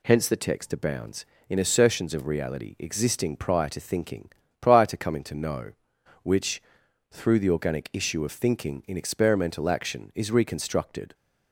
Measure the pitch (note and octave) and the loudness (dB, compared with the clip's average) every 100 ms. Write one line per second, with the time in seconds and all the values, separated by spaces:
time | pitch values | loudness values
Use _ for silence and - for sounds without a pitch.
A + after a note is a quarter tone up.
0 | - A#2+ - A2+ - C#2 - - D#2 C2 | 6 4 6 -2 -2 -4 -4 -4 -4 -4
1 | A1 - - _ _ F#2+ F#2 - A#2+ - | -10 -14 -18 _ _ -2 2 6 6 4
2 | E2+ D#2+ C2+ D2 C2 C2+ G#1+ - D#2+ G2+ | -4 -4 -4 -4 -4 -8 -12 -12 -8 -2
3 | A#2 - F2 D2 - F2 D2 - - F2+ | -2 0 -4 -4 0 0 0 -6 -6 -6
4 | D#2+ G#1 - _ _ _ B2+ A#2+ G#2+ - | -6 -12 -14 _ _ _ 6 6 6 -2
5 | E2 D2+ - D2+ D#2 C#2 G#1+ - _ _ | -4 -6 -8 -6 -6 -6 -10 -18 _ _
6 | _ - - F#2+ - - _ _ _ _ | _ -10 0 0 0 -8 _ _ _ _
7 | _ - - A2+ F#2+ E2+ F2 D#2 - G2 | _ -2 2 4 4 2 0 -4 -6 -6
8 | - E2 D2 - A#2+ A#2 D#2 C#2 - F#2 | -4 -4 -4 -2 0 0 -4 -8 -8 -8
9 | - - A2 G2+ E2+ D#2 D#2 E2+ - B1 | -8 2 2 4 0 -2 -2 -2 -4 -10
10 | G1+ - G#2+ A#2 A2 D#2+ - F2+ - - | -10 -6 0 2 2 -4 -2 -2 -2 -10
11 | - - _ _ _ | -12 -18 _ _ _